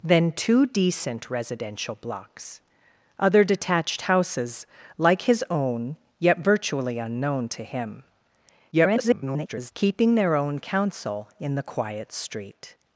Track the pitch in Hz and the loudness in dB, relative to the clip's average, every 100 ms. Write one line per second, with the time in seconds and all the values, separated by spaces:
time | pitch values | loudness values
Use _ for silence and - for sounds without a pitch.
0 | 165 170 170 160 - 240 269 202 180 - | 4 4 4 0 2 4 4 2 0 0
1 | 139 117 - 123 117 117 110 104 - 107 | -6 -8 -6 -6 -4 -8 -8 -8 -8 -8
2 | 120 101 95 - - - _ _ _ _ | -8 -10 -12 -20 -18 -20 _ _ _ _
3 | _ - 196 208 202 196 - 175 160 - | _ 0 6 6 6 2 2 0 0 -6
4 | - 185 175 - 123 120 - - - - | 2 2 2 -4 -6 -8 -16 -20 -20 2
5 | 165 185 - 233 - 160 135 117 120 156 | 4 4 4 2 2 0 0 -2 -6 -10
6 | _ _ 170 175 165 208 - 139 127 117 | _ _ 2 4 2 2 0 -4 -2 -4
7 | 113 120 143 135 117 - 110 127 110 110 | -4 -2 -2 -2 -4 -8 -8 -6 -6 -10
8 | _ _ _ _ _ _ _ 156 165 226 | _ _ _ _ _ _ _ 2 4 2
9 | 226 - 135 139 156 127 123 - 202 - | 2 0 0 -4 -6 -8 -10 -2 -2 2
10 | 226 233 185 151 143 143 - 196 202 - | 2 4 2 2 0 -4 -4 -2 -2 -4
11 | - 104 107 _ 147 139 - - 107 107 | -8 -8 -10 _ -4 -4 -4 -6 -6 -8
12 | 110 - - 110 98 - - _ _ | -10 -12 -10 -10 -12 -16 -20 _ _